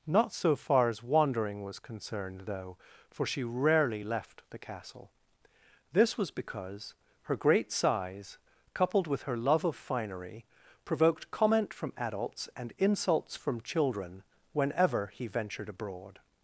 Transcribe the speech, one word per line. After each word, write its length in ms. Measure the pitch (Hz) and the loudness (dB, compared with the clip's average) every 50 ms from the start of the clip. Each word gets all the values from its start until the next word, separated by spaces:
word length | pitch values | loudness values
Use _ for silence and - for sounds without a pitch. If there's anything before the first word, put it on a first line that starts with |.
| _ | _
Not 260 | 151 156 202 240 220 - | 4 2 2 2 2 -4
so 220 | - - 170 143 | 0 2 2 2
far 340 | - - - 143 127 123 120 | 2 2 4 4 4 6 4
as 140 | 110 107 117 | 0 -4 -4
wandering 580 | 120 139 156 151 139 123 113 107 104 101 104 | 2 4 4 4 4 2 -2 -2 -2 -4 -6
was 180 | 101 98 98 - | -8 -10 -10 -12
concerned, 640 | - - 117 104 - - 113 104 98 95 92 92 95 | -12 -12 -12 -10 -8 -6 -6 -6 -6 -6 -8 -10 -6
though, 320 | 107 101 95 92 92 90 _ - - - - _ _ | -6 -6 -6 -6 -10 -14 _ -20 -20 -20 -20 _ _
for 160 | _ - 139 | _ -6 -6
she 180 | - - 147 127 | -4 -4 -6 -6
rarely 600 | 117 120 123 135 151 160 160 151 123 110 104 | -6 -4 0 2 4 4 4 4 2 0 -4
left 400 | 104 104 113 107 - - - - _ _ | -4 -4 -4 -4 -4 -8 -20 -20 _ _
the 80 | - 113 | -16 -14
castle. 520 | - - 104 92 - - - 117 - - _ _ _ _ _ _ _ _ _ _ _ _ _ _ _ _ | -12 -10 -12 -12 -12 -16 -16 -18 -20 -20 _ _ _ _ _ _ _ _ _ _ _ _ _ _ _ _
This 240 | - 180 233 220 - | 4 4 4 4 2
was 140 | - 196 - | -4 -4 -4
because 640 | _ - 107 - - 110 92 95 98 104 - - - _ _ _ _ _ _ | _ -8 -8 -8 -10 -8 -8 -8 -10 -10 -12 -16 -18 _ _ _ _ _ _
her 120 | - 143 | -4 -4
great 360 | 113 - 147 165 - 220 - | 2 4 4 4 4 2 -2
size, 680 | - - - 151 120 101 92 92 95 101 101 - - _ _ _ _ _ _ _ _ | -2 0 2 2 2 2 -2 -6 -8 -10 -14 -14 -18 _ _ _ _ _ _ _ _
coupled 320 | - 185 180 - 202 170 | 0 0 4 4 2 2
with 160 | 156 143 - | 2 -2 -2
her 140 | - - 123 | -2 -4 -4
love 280 | 117 117 135 151 156 165 | 0 4 4 4 4 4
of 120 | 175 139 | 0 -2
finery, 720 | - - - 135 123 110 104 95 90 90 92 101 113 - _ _ _ _ - - _ _ | -4 -4 -2 -2 -2 -2 -4 -6 -8 -10 -10 -12 -16 -18 _ _ _ _ -20 -20 _ _
provoked 460 | - 170 127 160 165 160 - - _ | -4 2 6 6 6 4 2 -8 _
comment 420 | - - 220 214 220 220 214 - - | 0 2 4 4 4 4 2 -2 -6
from 180 | - - 139 - - | -8 -8 -8 -6 -4
adults 500 | 120 113 104 98 113 - - - - - _ | -6 -4 -2 -4 -4 -6 -6 -10 -12 -12 _
and 160 | - 123 117 - - | -10 -10 -10 -2 2
insults 580 | 190 202 208 - - - 165 147 - - - | 2 2 2 2 2 2 2 0 0 -6 -14
from 240 | - - 156 123 113 | -4 -4 -2 -2 -2
children 640 | - - - 170 147 135 110 101 92 87 90 95 - _ _ _ _ _ | -6 -4 0 2 2 2 0 -2 -6 -8 -12 -16 -18 _ _ _ _ _
whenever 580 | _ 147 139 143 - - 185 160 127 107 101 101 - | _ 0 0 0 4 4 4 4 4 0 -2 -2 -6
he 120 | - 131 | -8 -8
ventured 420 | 107 - 120 107 104 - - 107 104 | -4 -2 -4 -4 -4 -8 -8 -8 -10
abroad. 520 | 92 - 113 101 92 90 95 98 98 - _ _ _ _ | -8 -8 -8 -8 -8 -10 -12 -16 -18 -20 _ _ _ _